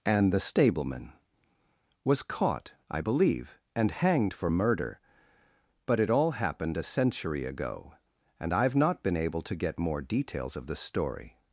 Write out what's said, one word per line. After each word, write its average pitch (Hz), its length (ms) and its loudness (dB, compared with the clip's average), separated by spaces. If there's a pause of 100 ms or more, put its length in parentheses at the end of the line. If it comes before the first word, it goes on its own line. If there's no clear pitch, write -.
"And 101 280 4
the 95 60 2
stableman?" 71 720 0 (920)
"Was 139 180 2
caught, - 500 -2 (160)
I 78 120 -2
believe, 110 600 0 (160)
and 110 160 2
hanged 151 420 2
for 85 200 -2
murder; 82 500 0 (880)
but 117 140 2
it 110 100 2
all 147 220 2
happened 82 440 -2
a 82 60 -4
century 87 640 -2
ago, 64 500 -8 (460)
and 82 120 -2
I've 120 220 2
not 151 300 2
been 90 120 2
able 80 260 -2
to - 120 -6
get 82 240 -4
more 78 240 -2
details 69 540 -4
of 65 100 -8
the 73 80 -6
story." - 640 -6 (160)